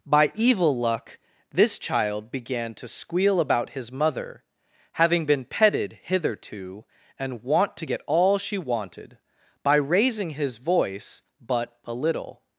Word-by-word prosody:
By 150 0 +5
evil 205 - +3
luck, 115 -2 -3 0.3
this - - +4
child 105 +2 -1
began 120 -3 -4
to - - -9
squeal 185 +2 +2
about 130 -6 +1
his 125 -3 -6
mother, 150 +1 -2 0.5
having 170 0 +3
been 145 -3 +2
petted 215 - +2
hitherto, 105 - -4 0.3
and 130 -4 -6
wont 150 +9 +1
to 165 - -4
get - - -3
all 190 +4 +4
she 200 +1 -3
wanted, 120 - -6 0.4
by 145 +1 +4
raising 185 - +2
his 140 -5 -3
voice 125 - -1 0.2
but 120 0 -3
a 115 - -7
little. 155 +7 -3
145 Hz, 140 wpm, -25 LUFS, 120-175 Hz, 0.5 s, By